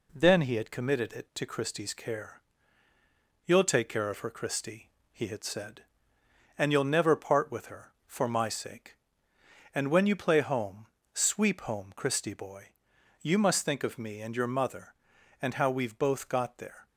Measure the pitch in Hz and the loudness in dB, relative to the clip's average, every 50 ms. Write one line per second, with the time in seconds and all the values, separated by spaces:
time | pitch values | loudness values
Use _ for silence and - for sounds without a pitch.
0 | _ _ - 135 151 175 190 180 151 127 123 107 110 - - - 123 131 143 123 | _ _ -2 4 6 6 6 6 4 2 0 -2 -4 -4 -6 -6 0 0 0 0
1 | 113 - - 123 - _ _ - - - - - 113 - - - 104 101 - - | 0 -6 -6 -14 -16 _ _ -8 -8 -6 -6 -6 -6 -6 -6 -8 -10 -10 -10 -10
2 | - 123 113 107 104 - - - _ _ _ _ _ _ _ _ _ _ _ _ | -8 -8 -8 -8 -8 -14 -18 -20 _ _ _ _ _ _ _ _ _ _ _ _
3 | _ _ _ _ _ _ _ _ _ - 170 190 185 185 - 123 113 - - 113 | _ _ _ _ _ _ _ _ _ 4 4 6 6 6 2 2 2 0 -4 -4
4 | 104 104 98 - - 117 - - - 107 - - - 113 107 113 - _ _ _ | -2 -4 -6 -6 -8 -10 -8 -6 -6 -6 -6 -6 -8 -10 -16 -16 -20 _ _ _
5 | _ _ _ - 120 95 107 104 - - - 110 101 107 120 - - _ _ _ | _ _ _ -6 -6 -6 -6 -8 -8 -8 -8 -8 -10 -10 -16 -20 -20 _ _ _
6 | _ _ _ _ _ _ _ _ _ _ _ - 151 147 147 143 135 139 151 165 | _ _ _ _ _ _ _ _ _ _ _ 0 2 4 4 2 2 4 2 4
7 | 160 160 147 - - - 147 139 151 - 123 104 - - 101 - - - _ _ | 6 4 4 2 4 4 4 4 4 0 -8 -10 -10 -12 -16 -18 -18 -20 _ _
8 | _ _ - - 135 120 117 113 113 107 - - - - - - _ - - _ | _ _ -4 -2 -2 0 2 0 0 0 -4 -8 -8 -12 -14 -16 _ -20 -20 _
9 | _ _ _ _ _ _ _ _ _ - - - - - _ 143 139 139 156 185 | _ _ _ _ _ _ _ _ _ -20 -20 -20 -20 -6 _ -2 0 4 4 4
10 | 196 208 202 185 - - 160 151 131 127 143 123 104 98 98 107 110 _ _ _ | 6 4 0 0 2 4 4 4 4 2 -2 -2 -2 -4 -10 -16 -20 _ _ _
11 | _ _ _ - - - - - 214 208 190 - - - 113 101 95 98 - - | _ _ _ 0 0 0 2 2 2 2 0 -2 -4 -6 -6 -6 -8 -14 -14 -4
12 | - 131 - - - 110 98 - 104 95 98 98 101 - _ _ _ _ _ _ | -2 -2 -2 -2 -4 -6 -8 -8 -12 -12 -12 -16 -18 -20 _ _ _ _ _ _
13 | _ _ _ _ - 147 175 214 208 185 160 - - - 147 131 - 117 - - | _ _ _ _ -2 0 2 4 4 4 2 2 0 -2 -2 -2 -2 -4 -4 -6
14 | 113 110 104 104 107 113 117 123 123 120 127 135 131 117 - 92 90 - _ _ | -10 -10 -10 -10 -10 -6 -2 -2 -2 0 0 -2 -2 -2 -4 -10 -18 -18 _ _
15 | _ _ _ _ _ _ _ _ - 127 120 - 143 135 131 135 127 113 107 _ | _ _ _ _ _ _ _ _ -4 -4 0 0 0 0 2 0 -4 -4 -2 _
16 | 147 139 135 - - _ - 127 123 - _ - 104 95 - - - _ _ | 0 0 0 0 -4 _ -2 -2 -2 -2 _ -12 -14 -14 -14 -18 -20 _ _